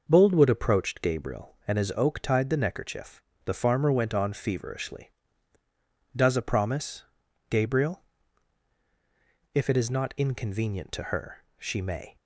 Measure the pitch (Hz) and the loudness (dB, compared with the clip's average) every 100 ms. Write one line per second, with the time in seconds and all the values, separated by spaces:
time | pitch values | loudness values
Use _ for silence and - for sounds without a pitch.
0 | - 165 202 175 135 113 - 98 - - | 6 6 8 6 6 6 2 2 2 -4
1 | 87 80 65 57 - _ - 104 101 - | -4 -2 -6 -10 -14 _ -2 -2 0 0
2 | 139 - - 131 135 156 104 - - - | 0 0 0 0 0 0 0 -4 -10 -12
3 | - - _ _ - 92 120 127 147 131 | -14 -20 _ _ -6 0 0 2 2 2
4 | 113 104 101 101 - 92 - - - - | 0 -2 -2 -4 -4 -4 -8 -10 -10 -12
5 | - _ _ _ _ _ _ _ _ _ | -18 _ _ _ _ _ _ _ _ _
6 | _ 120 131 127 - 113 104 139 - - | _ 2 2 2 0 0 0 -4 -6 -14
7 | _ _ _ _ _ 110 110 131 147 185 | _ _ _ _ _ 0 2 2 0 -4
8 | _ _ _ _ _ _ _ _ _ _ | _ _ _ _ _ _ _ _ _ _
9 | _ _ _ _ _ 147 - 127 117 131 | _ _ _ _ _ -2 0 0 0 -2
10 | 135 - 139 123 110 98 110 98 - - | -4 -2 -4 -2 -4 -2 -2 -4 -6 -10
11 | - 82 58 - _ _ - 104 92 82 | -4 -6 -6 -18 _ _ -6 -4 -4 -6
12 | - _ | -10 _